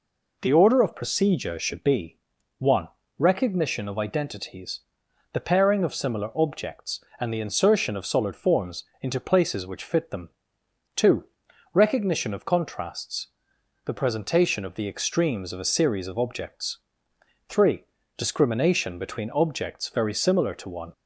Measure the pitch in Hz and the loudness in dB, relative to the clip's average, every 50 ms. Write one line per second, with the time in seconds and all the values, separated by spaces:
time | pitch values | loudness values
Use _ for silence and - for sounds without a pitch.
0 | _ _ _ _ _ _ _ _ - 127 139 160 185 220 247 269 220 - - - | _ _ _ _ _ _ _ _ 2 4 6 8 8 8 6 4 2 2 0 -8
1 | - - - - 196 202 190 131 - 90 85 82 - - 85 87 _ 139 139 107 | -8 -6 0 2 2 2 2 2 0 -6 -6 -4 -6 -6 -6 -2 _ 2 2 2
2 | 82 82 _ _ _ _ _ _ _ _ _ _ 127 139 127 98 82 - _ _ | -2 -8 _ _ _ _ _ _ _ _ _ _ 2 2 2 2 0 -6 _ _
3 | _ _ _ - 143 180 185 - 262 226 185 185 160 143 - - 104 101 98 104 | _ _ _ 2 2 2 2 2 0 0 0 0 -2 -2 -2 -6 -6 -4 -4 -4
4 | 107 107 - 151 147 139 - 101 - - - 95 92 - - - _ _ _ _ | -4 -2 -2 -4 -4 -4 -8 -12 -12 -12 -12 -12 -12 -12 -14 -14 _ _ _ _
5 | _ _ _ _ _ _ - - - - 175 190 196 196 208 202 185 156 - - | _ _ _ _ _ _ -6 -6 -2 2 2 4 4 4 4 2 0 -2 -2 -4
6 | - 131 117 104 101 113 - - 160 147 143 - - 85 - - _ - - - | -4 -2 -2 -2 -4 -4 0 0 0 0 0 -8 -8 -8 -10 -10 _ -12 -12 -12
7 | _ _ _ - 123 117 113 110 107 104 - - - 202 220 - - - 104 98 | _ _ _ -6 -4 -4 -2 -4 -4 -4 0 2 4 4 4 4 0 -4 -4 -6
8 | 92 - - 131 110 101 92 - _ 185 170 123 92 87 87 - - _ _ _ | -4 0 0 0 0 0 -4 0 _ 2 2 2 2 -4 -10 -12 -16 _ _ _
9 | - 135 127 127 _ - 185 185 170 - - 101 92 92 95 - - - - 165 | -6 -4 -4 -4 _ 2 4 4 4 2 -2 -6 -6 -6 -8 -10 -6 -2 -2 -2
10 | - _ - 90 87 - _ _ _ _ _ _ _ _ _ _ _ _ _ - | -2 _ -10 -10 -10 -12 _ _ _ _ _ _ _ _ _ _ _ _ _ 2
11 | - 208 139 92 - _ _ _ _ _ _ _ _ _ _ 175 214 214 - 247 | 4 4 4 4 -2 _ _ _ _ _ _ _ _ _ _ 4 4 4 4 0
12 | 202 190 165 - - 117 101 95 _ - 180 175 165 - - - 85 85 - - | 0 0 -2 -2 -2 -4 -6 -6 _ 0 0 0 0 -4 -6 -8 -8 -8 -10 -12
13 | - _ - - - _ _ _ _ _ _ _ _ _ _ _ _ - 120 - | -14 _ -12 -12 -12 _ _ _ _ _ _ _ _ _ _ _ _ -6 -4 0
14 | 143 127 110 110 104 - - 175 180 - - - 98 92 87 - 104 101 - - | -2 -2 -2 -2 -4 0 2 2 2 2 0 -4 -6 -6 -6 -4 -6 -4 -4 -4
15 | - - - 165 170 156 123 98 92 87 92 92 92 - - - 165 143 107 95 | -6 -2 0 0 0 0 0 -4 -6 -8 -8 -6 -4 -2 0 2 2 2 2 -2
16 | 90 92 90 110 127 120 - - 87 82 _ _ - - - _ _ _ _ _ | -4 -4 -2 -2 -2 -2 -4 -10 -10 -10 _ _ -10 -10 -10 _ _ _ _ _
17 | _ _ _ _ _ _ _ _ _ _ - - 208 170 104 85 _ _ _ _ | _ _ _ _ _ _ _ _ _ _ 2 4 4 4 4 0 _ _ _ _
18 | _ _ _ - 117 - - - 147 123 113 113 139 175 180 - - 92 87 87 | _ _ _ -6 -6 -6 2 2 2 2 4 2 2 2 2 2 -2 -4 -6 -8
19 | 95 - - - 107 113 - 147 165 160 139 - - 87 - _ - - - 123 | -8 -8 -6 -6 -6 -4 0 0 0 0 0 -6 -6 -6 -6 _ -12 -4 -2 0
20 | 113 107 104 - - 180 185 185 143 101 87 - - 98 87 85 82 85 - _ | 0 0 -2 0 0 2 2 2 0 -2 -4 -8 -10 -12 -10 -10 -12 -12 -16 _
21 | _ | _